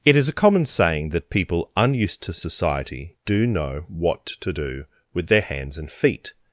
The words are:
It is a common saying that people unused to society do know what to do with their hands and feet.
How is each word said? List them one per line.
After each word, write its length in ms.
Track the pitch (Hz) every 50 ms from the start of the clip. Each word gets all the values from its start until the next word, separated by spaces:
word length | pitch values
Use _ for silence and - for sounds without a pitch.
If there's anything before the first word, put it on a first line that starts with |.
| _
It 120 | 147 143
is 120 | 147 131
a 60 | 147 -
common 320 | - - 208 202 185 160
saying 440 | - - - 95 85 80 76 76 78
that 200 | 80 82 - _
people 420 | - 104 87 - 87 85 - _ _
unused 460 | 95 110 135 139 123 107 - - -
to 100 | - -
society 840 | 87 - - 80 - - 90 80 71 71 69 - - 64 71 85 _ _ _
do 200 | - 101 104 113
know 380 | 120 110 85 76 67 67 76 82 -
what 360 | 76 82 85 85 - - _ - - _
to 120 | - 101
do 340 | 82 78 73 67 65 67 69 _ _ _ _ _
with 160 | _ 87 85 80
their 140 | 107 107
hands 360 | 101 - 71 69 67 71 73
and 140 | 80 78 73
feet. 440 | - - - 143 87 - - - _ _ _ _